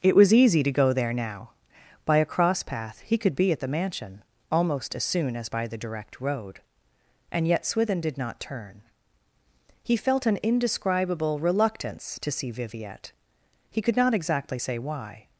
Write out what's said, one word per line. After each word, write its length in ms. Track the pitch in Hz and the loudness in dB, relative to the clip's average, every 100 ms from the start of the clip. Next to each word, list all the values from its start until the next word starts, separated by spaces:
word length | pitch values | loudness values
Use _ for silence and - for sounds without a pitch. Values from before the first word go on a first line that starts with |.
It 120 | 185 | 6
was 180 | 180 196 | 8 8
easy 300 | 226 254 165 | 8 8 6
to 80 | 139 | 2
go 220 | 135 135 | 2 2
there 200 | 127 120 | 2 0
now: 380 | 120 113 104 113 _ _ - - - | -2 -4 -8 -16 _ _ -20 -20 -8
by 120 | - 151 | 2 2
a 80 | |
cross 380 | 156 - 175 185 | 2 2 2 2
path 380 | - 117 110 - | -4 -8 -8 -14
he 120 | - 156 | -4 0
could 180 | 185 | 0
be 160 | 139 190 | 2 0
at 80 | 156 | 0
the 80 | 131 | -2
mansion 560 | 151 185 - 98 98 _ _ _ | -4 -4 -6 -12 -14 _ _ _
almost 440 | 165 175 139 - | 0 0 -2 -4
as 80 | - | -8
soon 320 | - 180 139 | -4 -2 -2
as 140 | 120 113 | -4 -6
by 200 | 113 117 | -6 -6
the 100 | 110 | -6
direct 420 | 113 110 104 - | -8 -8 -10 -6
road. 400 | 135 139 98 - _ _ _ _ _ _ _ | -4 -4 -8 -14 _ _ _ _ _ _ _
And 140 | 170 160 | -2 0
yet 200 | 170 - | 0 0
Swithin 340 | 220 220 180 | -2 0 0
did 180 | 156 147 | -4 -4
not 220 | 120 - | -8 -8
turn; 420 | - 131 101 101 _ _ _ _ _ _ _ _ _ _ | -12 -10 -12 -18 _ _ _ _ _ _ _ _ _ _
he 140 | - 233 | -2 0
felt 300 | - 262 240 | 2 2 2
an 120 | 202 | 0
indescribable 1000 | 220 240 233 - 190 185 185 170 156 147 | 0 0 0 -2 -2 0 0 0 -2 0
reluctance 800 | 170 190 220 - 113 - - - | 0 2 2 0 -10 -10 -14 -8
to 100 | - | -6
see 200 | - 127 | -6 -6
Viviette. 600 | 117 117 113 107 - - _ _ _ _ _ _ | -6 -8 -8 -12 -14 -18 _ _ _ _ _ _
He 120 | - | -2
could 140 | 226 226 | 0 2
not 180 | 247 | 2
exactly 460 | 220 160 143 - 127 | 2 0 -2 -2 -6
say 200 | - 120 | -4 -4
why. 480 | 135 147 107 104 _ | -6 -8 -10 -14 _